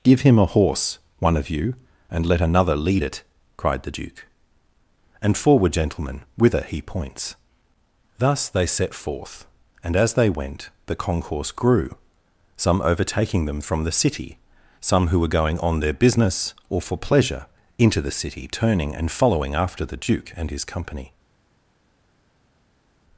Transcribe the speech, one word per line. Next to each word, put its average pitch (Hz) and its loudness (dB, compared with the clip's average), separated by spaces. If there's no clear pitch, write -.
"Give 127 6
him 123 8
a 95 6
horse, - 0
one 85 2
of 71 -4
you, 80 -4
and 85 -4
let 85 2
another 85 2
lead 85 0
it," 69 -6
cried 67 -2
the 73 -12
Duke. - -14
"And 104 0
forward, 107 4
gentlemen, 71 -4
whither 110 4
he - -8
points!" - -10
Thus 135 0
they 90 0
set - -4
forth, - -10
and 85 -2
as 113 2
they 117 4
went, 73 -6
the 82 -4
concourse 82 -4
grew, 113 0
some 90 0
overtaking 87 0
them 73 -6
from 80 -4
the 80 -2
city, - -4
some 92 2
who 87 2
were 82 2
going 80 0
on 82 0
their 76 0
business 113 2
or 90 -2
for - -6
pleasure 127 0
into 113 4
the 71 -6
city - -10
turning 90 -2
and 82 -4
following 76 0
after 87 -2
the - -10
Duke - -2
and 80 -6
his 69 -8
company. 73 -10